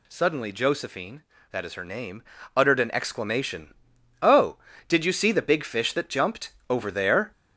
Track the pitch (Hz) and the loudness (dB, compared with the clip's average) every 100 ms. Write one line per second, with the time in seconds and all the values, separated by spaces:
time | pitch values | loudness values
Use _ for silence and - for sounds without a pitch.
0 | _ - 175 151 110 98 131 143 117 95 | _ 0 0 0 -6 0 0 2 -4 -10
1 | 92 139 _ _ _ 95 85 - 87 107 | -12 -16 _ _ _ -8 -8 -10 -10 -10
2 | 110 104 - - - - 135 131 113 - | -10 -12 -18 -20 -2 2 4 4 2 -2
3 | - - 107 117 139 85 76 _ _ _ | -4 -6 -4 -4 -4 -10 -14 _ _ _
4 | _ _ 208 277 95 - - - _ 165 | _ _ 4 6 4 -4 -20 -20 _ 0
5 | 165 180 208 185 - 156 - 113 - 175 | 0 0 2 2 2 0 2 -2 0 -2
6 | - 135 165 - - _ _ 123 104 92 | -4 0 -2 -2 -16 _ _ -4 -2 -2
7 | 98 147 214 _ _ | 2 2 0 _ _